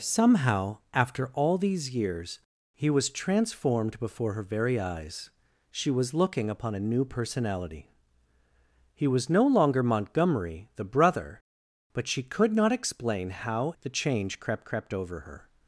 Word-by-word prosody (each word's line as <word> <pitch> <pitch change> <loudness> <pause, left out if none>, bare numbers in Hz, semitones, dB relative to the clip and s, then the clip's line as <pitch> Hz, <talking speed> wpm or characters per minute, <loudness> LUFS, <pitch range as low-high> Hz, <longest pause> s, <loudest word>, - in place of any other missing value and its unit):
Somehow, 125 - +4
after 125 +1 +1
all 150 +6 +3
these 185 -8 -1
years, 90 -8 -4 0.3
he 150 +2 -1
was 140 -2 +3
transformed 140 - 0
before 115 -1 -4
her 110 +1 -6
very 115 +5 0
eyes; 85 -4 -7 0.4
she 145 - -1
was 125 0 0
looking 160 - +1
upon 110 +1 -5
a 100 - -5
new 115 +6 0
personality. 110 - -5 1.0
He 145 - 0
was 130 0 +1
no 200 +9 +6
longer 150 - +5
Montgomery, 110 - 0
the 110 - -6
brother, 135 - +3 0.5
but - - -4
she 135 - 0
could 215 - +2
not 220 +1 +4
explain 115 - -2
how 115 - -3
the - - -7
change 110 -10 -1
crept - - -5
crept - - -6
over 90 -3 -6
her. - - -18
125 Hz, 145 wpm, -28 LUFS, 105-150 Hz, 1.0 s, no